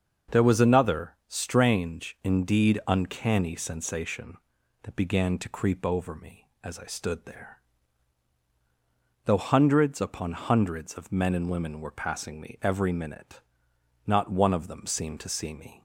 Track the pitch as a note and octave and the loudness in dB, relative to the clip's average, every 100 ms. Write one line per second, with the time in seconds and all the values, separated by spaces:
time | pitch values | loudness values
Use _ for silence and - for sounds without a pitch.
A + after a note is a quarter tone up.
0 | _ _ - A#2 A#2+ A2 A#2+ B2+ A2+ D#2 | _ _ 0 4 6 6 6 6 4 -2
1 | - _ _ - - B2 B2 G#2 E2+ E2 | -6 _ _ -10 0 4 4 2 -2 -8
2 | - - F#2+ F#2+ F2+ G#2 G#2+ G#2 - F#2+ | -14 -6 0 0 2 4 4 2 2 0
3 | F2 - A#2 G#2+ E2+ E2 - E2 - E2 | 0 -4 0 0 -2 -6 -10 -8 -6 -6
4 | E2 - - F2 _ _ _ _ - - | -6 -10 -14 -20 _ _ _ _ -12 -4
5 | F2+ G2 F#2 F2+ - - G2+ F2+ F2 F2+ | 0 0 0 -2 -6 -2 -2 0 -2 -2
6 | F2 E2 F2 - _ _ F#2+ F2+ - - | -6 -14 -16 -20 _ _ -14 -14 -14 -8
7 | - E2 - - - - _ _ _ _ | -6 -6 -10 -18 -20 -20 _ _ _ _
8 | _ _ _ _ _ _ _ _ _ _ | _ _ _ _ _ _ _ _ _ _
9 | _ _ - G2+ - C3+ D3 C#3+ D3 - | _ _ 0 0 4 4 6 6 2 0
10 | F#2+ - F2 E2+ - A#2 F#2 E2 D2+ - | -8 -6 -8 -8 2 2 4 -2 -10 -14
11 | - F#2+ F#2 F2+ F2 F2 D#2+ D2+ D2+ - | -4 0 2 0 -2 -4 -4 -8 -12 -8
12 | E2 D#2 - D#2 - - G2+ F#2+ F#2+ F2 | -6 -6 -10 -14 -16 -4 -2 0 0 0
13 | D#2+ - - - _ _ _ _ _ _ | -6 -10 -18 -20 _ _ _ _ _ _
14 | - G#2 - F#2 G2 F2+ D#2 D#2+ - - | 0 0 0 2 2 2 -4 -12 -8 -6
15 | E2 D#2 F#2 - D#2 D2+ - - | -6 -8 -10 -8 -8 -12 -18 -20